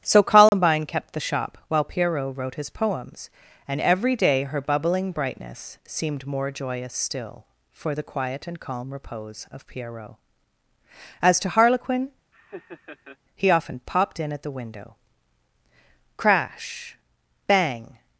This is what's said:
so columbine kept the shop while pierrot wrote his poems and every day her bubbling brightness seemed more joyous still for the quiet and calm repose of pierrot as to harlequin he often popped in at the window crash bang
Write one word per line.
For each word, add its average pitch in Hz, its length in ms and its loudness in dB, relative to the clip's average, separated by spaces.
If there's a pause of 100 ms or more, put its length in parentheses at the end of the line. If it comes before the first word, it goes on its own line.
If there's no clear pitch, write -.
so - 220 6
columbine 185 600 6
kept - 280 -6
the 156 60 -4
shop - 480 -4
while 156 180 2
pierrot 147 520 -2
wrote 131 180 -6
his 147 140 -6
poems 165 600 -4 (380)
and 139 140 -2
every 202 340 4
day 143 300 4
her 139 160 -4
bubbling 170 500 0
brightness 127 760 -8
seemed 147 400 -6
more 139 260 -4
joyous 127 420 -6
still - 520 -8 (280)
for 151 220 -4
the 147 80 -4
quiet 131 440 -6
and 170 120 -8
calm 131 340 -8
repose 110 580 -10
of - 160 -16
pierrot 117 480 -10 (1040)
as 180 200 6
to 185 80 -4
harlequin 254 600 2 (1200)
he 190 140 2
often 160 300 2
popped - 400 -2
in 151 120 -4
at 147 120 -8
the 151 80 -6
window 110 440 -12 (1200)
crash - 800 0 (500)
bang 139 520 0 (200)